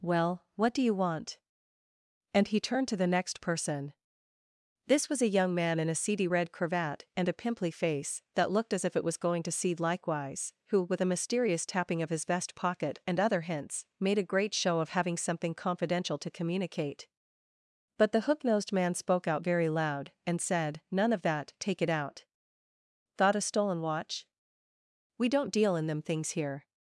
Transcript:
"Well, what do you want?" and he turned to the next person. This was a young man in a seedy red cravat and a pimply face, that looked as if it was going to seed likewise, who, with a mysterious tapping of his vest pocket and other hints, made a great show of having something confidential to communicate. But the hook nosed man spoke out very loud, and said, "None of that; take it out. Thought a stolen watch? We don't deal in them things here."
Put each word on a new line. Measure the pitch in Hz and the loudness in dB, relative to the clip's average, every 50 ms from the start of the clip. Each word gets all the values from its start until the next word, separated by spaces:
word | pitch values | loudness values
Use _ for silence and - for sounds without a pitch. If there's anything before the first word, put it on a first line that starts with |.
"Well, | 185 170 175 170 165 170 180 175 _ _ _ | 0 0 2 2 2 2 0 -4 _ _ _
what | - 214 240 - | 0 0 0 2
do | 277 | 2
you | 254 233 208 | 2 2 2
want?" | 185 190 175 165 156 - - - _ _ _ _ _ _ _ _ _ _ _ _ _ _ _ _ _ _ _ - | 2 2 0 0 -2 -6 -10 -12 _ _ _ _ _ _ _ _ _ _ _ _ _ _ _ _ _ _ _ 4
and | 202 202 | 4 4
he | - 214 208 | 6 2 0
turned | - - 247 262 269 - | 0 2 0 0 2 0
to | 226 | 0
the | 180 185 | 2 2
next | 175 180 180 180 - - - | 4 4 2 0 -2 -10 -6
person. | - 180 170 160 - - 151 143 139 143 - _ _ _ _ _ _ _ _ _ _ _ _ _ _ _ _ _ _ | -2 -2 -2 -2 -2 -2 -4 -4 -4 -8 -10 _ _ _ _ _ _ _ _ _ _ _ _ _ _ _ _ _ _
This | - 262 302 - - | 4 4 4 4 -2
was | 302 247 | 0 0
a | 247 | 2
young | 214 190 190 185 185 175 | 4 4 4 4 4 2
man | 175 170 165 165 160 | 2 2 2 2 2
in | 156 165 | 0 0
a | 160 | -2
seedy | - - - 208 196 190 | -2 0 -2 0 0 0
red | 170 180 175 175 170 | 2 2 2 0 0
cravat | - - 185 160 180 175 165 151 143 - - _ _ | -2 -4 -2 -2 0 -2 -2 -2 -6 -8 -12 _ _
and | - 180 | 0 0
a | 175 170 | 0 0
pimply | - - 233 240 - 185 165 | -2 -4 -4 -2 0 -2 -2
face, | - - 175 165 151 139 143 - - - _ _ _ | 0 0 0 0 0 0 -4 -6 -10 -10 _ _ _
that | 190 - - | 0 0 2
looked | 185 214 226 _ 214 | 2 0 0 _ -2
as | 185 - | -2 -2
if | 175 - | -2 -2
it | - - | 0 -2
was | 165 165 | -2 -4
going | - - 170 175 170 165 | -2 -2 -2 -2 -2 -2
to | 170 | -4
seed | 160 - - 180 170 165 | -4 -2 -2 -2 -2 0
likewise, | 165 165 175 185 - - 160 147 139 135 143 - - - _ _ _ | 0 -2 -2 -2 -2 -4 -4 -4 -4 -8 -8 -8 -10 -10 _ _ _
who, | _ - 196 180 | _ 2 2 2
with | 180 190 175 | 2 0 0
a | 185 | 2
mysterious | 185 180 170 - - 233 240 247 220 170 165 - | 0 0 -2 -2 -2 0 0 2 2 0 0 -2
tapping | - - 190 175 - 180 165 | -2 -2 -4 -2 -2 -2 -2
of | 165 156 | -2 -2
his | 165 156 - | -2 -4 -2
vest | - 175 185 - - - | -2 -2 -2 -2 -6 -8
pocket | - - 175 180 _ 165 147 - - _ | -4 -4 -4 -2 _ -4 -4 -4 -6 _
and | - 180 170 | -2 0 2
other | 196 226 220 175 | 2 2 2 0
hints, | 160 175 165 147 - - - - - _ _ _ | -2 -4 -6 -6 -6 -8 -10 -12 -12 _ _ _
made | 190 196 208 | 0 2 2
a | 214 185 | 2 0
great | - 196 190 208 208 - | 2 0 0 0 0 -2
show | - - 190 170 165 | 0 0 2 2 2
of | 160 - | 0 0
having | - 185 175 175 170 | 0 0 0 0 -2
something | 165 - - 170 - - 165 165 | -2 -2 -4 -4 -2 -4 -4 -4
confidential | - - 190 180 - 180 151 175 175 180 - 156 143 | -4 -4 -4 -2 -2 -2 0 0 -2 -2 -4 -6 -6
to | - 165 | -6 -10
communicate. | - - 170 165 180 190 190 165 - - 151 143 - - - _ _ _ _ _ _ _ _ _ _ _ _ _ _ _ _ _ _ | -6 -4 -2 -2 0 -2 -4 -4 -4 -4 -4 -4 -6 -10 -18 _ _ _ _ _ _ _ _ _ _ _ _ _ _ _ _ _ _
But | - 214 214 - | 2 2 4 4
the | 226 | 0
hook | 208 - 302 302 - | 2 2 0 2 2
nosed | 247 220 208 196 - | 2 2 2 0 0
man | 202 185 180 175 175 | 0 2 2 2 0
spoke | - - - 180 180 - | -2 0 0 0 0 2
out | 175 156 160 165 | 0 -2 0 0
very | 180 175 170 165 160 | 0 2 2 2 2
loud, | 156 160 160 151 143 143 139 - _ _ _ | 2 0 0 0 -2 -4 -8 -10 _ _ _
and | 180 170 175 | -4 -2 -2
said, | - - 185 170 160 151 147 160 _ _ | 0 0 0 0 0 -2 -4 -8 _ _
"None | 190 190 208 233 | 0 0 2 2
of | 226 180 - | 0 2 0
that; | 175 156 151 139 - _ _ | 0 0 0 -4 -8 _ _
take | - 208 185 - | -4 -4 0 0
it | 175 160 | 0 0
out. | 165 151 143 139 - - _ _ _ _ _ _ _ _ _ _ _ _ _ _ _ _ _ _ _ | 0 -2 -2 -6 -8 -14 _ _ _ _ _ _ _ _ _ _ _ _ _ _ _ _ _ _ _
Thought | - 196 196 208 | 2 4 4 4
a | 208 | 2
stolen | 202 - - 214 208 202 180 165 | -2 0 0 0 0 2 0 -2
watch? | 160 160 156 160 180 - - - - _ _ _ _ _ _ _ _ _ _ _ _ _ _ _ _ _ _ | -2 -2 -2 -2 -4 -6 -10 -10 -10 _ _ _ _ _ _ _ _ _ _ _ _ _ _ _ _ _ _
We | - 233 | -2 0
don't | 247 262 277 285 190 - | 2 2 2 0 2 2
deal | 214 214 202 180 | 4 4 4 4
in | 160 156 | 2 0
them | 156 151 151 | -2 -2 -4
things | 151 - 165 156 156 - | -2 -2 -2 -2 -2 -4
here." | - 165 147 143 139 139 _ _ _ _ | -4 -4 -4 -4 -6 -8 _ _ _ _